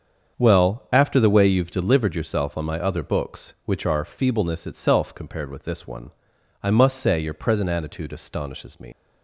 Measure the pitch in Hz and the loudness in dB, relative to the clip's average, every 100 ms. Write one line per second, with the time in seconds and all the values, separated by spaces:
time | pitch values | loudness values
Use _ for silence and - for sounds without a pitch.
0 | _ _ _ - 120 95 92 117 _ 131 | _ _ _ 2 6 6 4 0 _ 2
1 | 143 135 110 104 98 92 85 92 90 131 | 4 4 6 6 6 2 0 -4 2 2
2 | 110 80 76 80 73 - 78 80 92 90 | 2 -2 -4 -2 -2 -4 -4 -2 -2 -4
3 | - 95 - - - _ - 95 - 76 | -2 -2 -4 -12 -18 _ -4 -2 0 -2
4 | 76 - 127 113 85 82 - - - 117 | -4 -2 -2 0 -2 -4 -8 -4 0 2
5 | 78 - 76 80 71 69 - 85 - 58 | 0 -10 -10 -8 -8 -8 -8 -8 -8 -14
6 | 60 _ _ _ _ _ 101 110 135 - | -14 _ _ _ _ _ 0 4 4 2
7 | - 82 78 76 - 107 92 85 78 - | 0 0 -2 -4 -2 -2 0 -2 -6 -10
8 | 76 - - 80 71 65 58 - 60 - | -10 -10 -10 -8 -8 -10 -16 -18 -20 -20
9 | _ _ | _ _